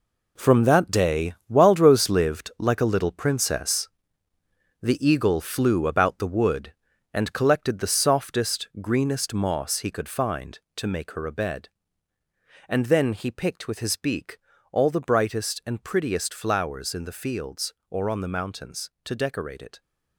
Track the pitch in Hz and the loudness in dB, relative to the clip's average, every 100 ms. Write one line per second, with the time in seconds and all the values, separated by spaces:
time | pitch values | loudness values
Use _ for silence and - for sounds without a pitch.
0 | _ _ _ - - 120 113 160 - 101 | _ _ _ -2 4 6 6 4 4 2
1 | 87 78 85 - _ 120 190 175 160 127 | 2 2 -2 -6 _ 6 6 8 8 8
2 | - 95 80 78 - - 113 117 120 101 | 4 2 2 -2 -12 -4 -2 0 2 2
3 | 90 - 147 135 - 62 - - - _ | 0 -2 -2 -2 -2 -2 -2 -4 -6 _
4 | _ _ _ _ _ _ _ _ 117 127 | _ _ _ _ _ _ _ _ -2 2
5 | 143 151 113 85 - - 123 98 78 80 | 2 4 4 2 -2 0 2 4 2 2
6 | 92 - 92 98 110 69 80 _ _ _ | 2 0 -4 0 0 0 -8 _ _ _
7 | _ - 107 - 135 151 - 101 98 - | _ -4 -4 0 2 2 0 -4 -2 0
8 | 147 139 - 120 117 - - 101 101 123 | 2 0 -2 -4 -4 -6 -10 -12 -2 -2
9 | 139 135 - 104 98 78 69 - 104 - | 0 -4 -4 -2 -2 -2 -4 -6 -6 -8
10 | 78 - 123 76 67 - _ - 107 90 | -8 -4 -4 -4 -10 -18 _ -8 -6 -6
11 | 76 - 80 78 104 69 - _ _ _ | -6 -8 -8 -6 -6 -6 -12 _ _ _
12 | _ _ _ _ _ - - 127 120 160 | _ _ _ _ _ -20 -4 -2 2 2
13 | 131 104 127 - 180 - - 110 110 - | 2 -2 -6 -4 -6 -6 -10 -6 -4 -4
14 | 147 92 - - _ _ _ - 147 156 | -4 -4 -8 -20 _ _ _ 0 0 0
15 | 139 117 110 113 - - - 120 - 190 | 2 2 2 -4 -6 -8 -8 -8 -4 -4
16 | 147 90 - - 110 101 82 67 - 90 | -2 -4 -4 -6 -2 -2 -2 -6 -8 -8
17 | 85 - 131 117 69 67 - _ _ 95 | -10 -8 -6 -6 -8 -8 -10 _ _ -4
18 | 101 107 90 92 95 - 64 - - _ | -2 -2 -4 -4 -6 -10 -14 -14 -16 _
19 | - 123 135 - 73 67 - - _ _ | -10 -4 -4 -4 -10 -12 -18 -20 _ _
20 | _ | _